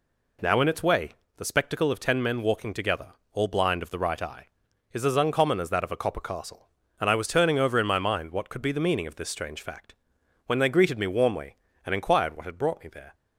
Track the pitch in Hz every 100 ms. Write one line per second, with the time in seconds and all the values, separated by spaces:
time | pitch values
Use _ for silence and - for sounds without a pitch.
0 | _ _ _ _ 87 107 147 160 165 143
1 | 76 - _ _ 104 143 - 147 156 120
2 | - 131 120 120 110 107 113 98 101 87
3 | - _ _ - 107 98 92 87 85 87
4 | 87 80 80 64 - _ _ _ _ 120
5 | 135 131 156 151 151 104 87 92 87 85
6 | 104 - - 87 - - _ _ _ _
7 | 104 110 110 165 170 143 135 120 104 95
8 | 98 92 80 90 - 127 135 143 170 135
9 | 80 - 82 - 76 76 - 80 - _
10 | _ _ _ _ - 123 135 156 139 117
11 | 98 101 127 87 69 _ _ _ - 98
12 | - 170 80 76 87 85 147 - 80 73
13 | 67 _ _